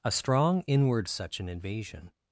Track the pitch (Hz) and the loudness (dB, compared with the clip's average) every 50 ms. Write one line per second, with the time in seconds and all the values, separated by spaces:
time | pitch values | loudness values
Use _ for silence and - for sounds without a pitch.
0 | - 110 - - - - 131 131 147 165 185 185 - - 139 139 139 131 120 113 | -2 -2 -2 0 0 2 4 4 4 4 2 2 0 2 4 4 4 4 4 2
1 | 98 - - - 92 90 - - 95 90 87 87 90 98 104 110 107 - - 78 | 0 -2 -6 -8 -8 -8 -6 -8 -6 -6 -6 -6 -6 -6 -6 -6 -8 -10 -12 -16
2 | 80 90 _ _ _ _ | -18 -18 _ _ _ _